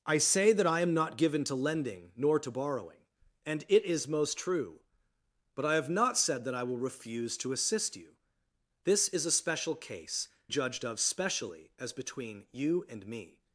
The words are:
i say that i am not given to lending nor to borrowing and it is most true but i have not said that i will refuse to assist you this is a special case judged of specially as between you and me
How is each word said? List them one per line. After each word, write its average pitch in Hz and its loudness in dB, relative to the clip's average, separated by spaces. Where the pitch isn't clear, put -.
i 156 4
say 196 6
that 196 4
i 165 4
am 175 4
not 160 2
given 151 4
to 139 -2
lending 127 -2
nor 147 4
to 135 -4
borrowing 123 -6
and 151 -4
it 202 8
is 156 0
most 151 0
true 147 -4
but 131 -4
i 151 2
have 143 0
not 214 2
said 131 0
that 127 -4
i 123 -4
will 123 -2
refuse 117 -4
to 131 -4
assist 208 -2
you 82 -18
this 196 2
is 160 -4
a 165 0
special 160 -2
case - -10
judged 127 -2
of 117 -6
specially - -4
as - -8
between 113 -10
you 156 -2
and 101 -12
me 107 -12